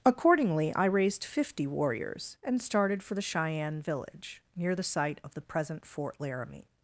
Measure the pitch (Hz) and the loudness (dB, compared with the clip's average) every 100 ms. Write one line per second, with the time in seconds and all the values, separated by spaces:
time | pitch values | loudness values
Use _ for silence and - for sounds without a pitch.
0 | 262 247 330 339 226 156 156 - 190 196 | 6 6 6 6 4 2 0 2 2 4
1 | 196 - - - 285 - 143 143 143 113 | 2 0 -4 -2 -2 -2 -4 0 0 0
2 | 62 - - - - 247 - 208 196 196 | -6 -8 -12 -10 -2 -2 2 2 2 0
3 | - 202 - 170 160 156 151 156 151 143 | -4 -6 -2 -2 -2 -2 -4 -4 -4 -4
4 | - - - - _ 175 175 185 180 160 | -6 -14 -16 -18 _ -4 -2 -2 -2 0
5 | 147 147 - - - 165 151 160 - - | -2 -4 -10 -12 -4 -4 -2 -8 -10 -8
6 | 143 - 143 127 120 135 - _ | -8 -6 -6 -6 -8 -12 -18 _